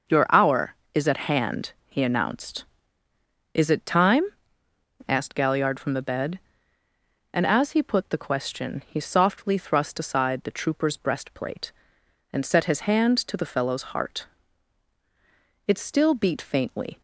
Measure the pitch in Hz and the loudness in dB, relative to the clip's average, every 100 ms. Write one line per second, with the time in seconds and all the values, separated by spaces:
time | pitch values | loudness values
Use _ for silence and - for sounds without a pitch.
0 | _ 156 - 180 185 127 - - _ 156 | _ 2 6 6 6 2 -2 -10 _ -2
1 | 147 135 - 147 113 - - _ _ - | 0 -2 0 0 0 -4 -8 _ _ -2
2 | 127 123 - - - - - _ _ _ | 0 0 -2 -6 -12 -16 -18 _ _ _
3 | _ _ _ _ _ - 151 151 - 170 | _ _ _ _ _ -2 2 0 2 4
4 | 185 254 392 _ _ _ _ _ _ _ | 6 4 2 _ _ _ _ _ _ _
5 | - 135 - - 135 135 135 131 - 135 | -2 -2 -2 -2 0 0 -2 -4 -4 -4
6 | 131 127 143 185 _ _ _ _ _ _ | -4 -4 -4 -6 _ _ _ _ _ _
7 | _ _ _ - 175 220 285 320 - 196 | _ _ _ -2 2 2 2 -2 0 -2
8 | - 151 - 139 - - 127 139 - 151 | -2 -8 -4 -4 -4 -8 -8 -8 -8 -8
9 | - 185 190 - - 196 - 147 151 - | 0 2 2 0 -4 -4 0 0 0 -8
10 | - 135 131 131 - - - 156 156 - | -4 -2 0 -2 -8 -4 -4 -2 -4 -2
11 | 135 - - - - - - _ _ _ | -4 -4 -8 -12 -10 -10 -14 _ _ _
12 | _ _ _ 135 131 170 170 147 - 214 | _ _ _ -6 2 2 2 -2 0 2
13 | 233 247 - 185 156 - 123 131 - - | 2 0 -2 -6 -2 -2 -2 -4 -6 -6
14 | - - - _ _ _ _ _ _ _ | -6 -8 -16 _ _ _ _ _ _ _
15 | _ _ _ _ _ _ - 202 - 285 | _ _ _ _ _ _ -2 -2 0 2
16 | 311 262 190 147 - 135 127 - - - | 2 2 0 -2 -4 -2 -2 -4 -8 -10